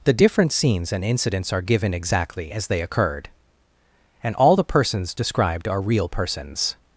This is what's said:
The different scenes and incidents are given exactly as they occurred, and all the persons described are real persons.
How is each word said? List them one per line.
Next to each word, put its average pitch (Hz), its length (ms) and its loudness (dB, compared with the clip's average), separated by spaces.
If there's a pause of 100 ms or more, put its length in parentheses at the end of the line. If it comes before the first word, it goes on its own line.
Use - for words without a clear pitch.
The 139 100 4
different 180 380 4
scenes 92 400 0
and 95 140 -4
incidents 107 480 0
are 92 80 0
given 98 320 0
exactly 85 600 -4
as 104 160 -6
they 87 140 -2
occurred, 82 480 -2 (960)
and 117 120 -4
all 156 220 6
the 196 80 2
persons 107 500 0
described 87 540 -2
are 98 140 -2
real 101 260 0
persons. - 720 -6 (180)